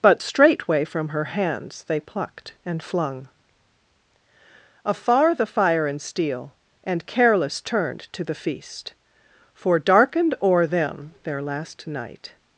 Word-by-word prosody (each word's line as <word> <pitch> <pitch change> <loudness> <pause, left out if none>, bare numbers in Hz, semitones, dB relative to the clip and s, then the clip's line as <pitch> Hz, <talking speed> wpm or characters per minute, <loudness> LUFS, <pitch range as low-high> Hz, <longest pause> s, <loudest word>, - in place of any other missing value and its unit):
But - - +7
straightway 225 - +4
from 155 -1 -5
her 150 0 -3
hands 180 -2 -4
they 155 -2 -1
plucked 195 +5 -9
and 170 -2 -5
flung 135 -7 -4 1.6
Afar 255 +10 +3
the 235 -7 0
fire 175 -8 +2
and 145 +1 -5
steel, 145 -5 -5 0.3
and 175 -4 -3
careless 235 -4 +3
turned - - -2
To - - -6
the - - -5
feast; - - -8 0.6
for 175 -4 +1
darkened 260 - +5
o'er 180 -3 +4
them 155 -2 -3
their 140 -3 -5
last 145 +3 -8
night. 130 -6 -10
165 Hz, 130 wpm, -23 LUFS, 150-205 Hz, 1.6 s, But